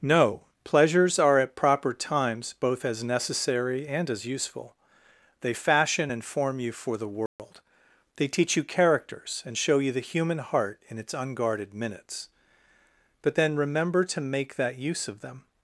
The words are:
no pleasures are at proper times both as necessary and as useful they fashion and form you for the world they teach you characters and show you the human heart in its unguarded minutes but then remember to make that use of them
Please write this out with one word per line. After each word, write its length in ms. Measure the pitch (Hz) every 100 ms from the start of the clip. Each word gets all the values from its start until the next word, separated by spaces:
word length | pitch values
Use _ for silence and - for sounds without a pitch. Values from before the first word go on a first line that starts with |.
no 440 | 139 165 120 92 _ _
pleasures 560 | - 151 156 180 180 180
are 180 | 147 139
at 180 | 127
proper 380 | - 147 139 135
times 600 | 120 - 147 127 113 - -
both 260 | 131 127
as 180 | 131 110
necessary 840 | 120 123 - 123 - 123 123 131
and 240 | 147 143 160
as 160 | 107
useful 520 | 117 135 - 127 120 _ _ _ _ _ _ _
they 120 | 123
fashion 600 | 113 - 151 156 - 147
and 120 | 117
form 360 | - 147 135 131
you 120 | 120
for 280 | 113 - 110
the 100 | 110
world 540 | 101 110 - 104 - _ _ _ _ _ -
they 100 | 139
teach 300 | - 170 170
you 60 |
characters 800 | 143 - 170 151 - 107 - - 127
and 100 | 117
show 220 | - 143
you 140 | 135
the 80 | 127
human 360 | - 165 165 160
heart 460 | 123 135 101 - _
in 80 | 113
its 160 | 107
unguarded 580 | 147 131 123 117 107 98
minutes 560 | 104 113 92 _ - - _ _ _ _ _ _ _ _ _
but 120 | 147
then 200 | - 156
remember 500 | 147 143 147 170 180 180
to 120 | -
make 380 | 135 139 135 -
that 200 | 127 127
use 300 | 139 170 -
of 140 | 104
them 240 | 131 131 _ _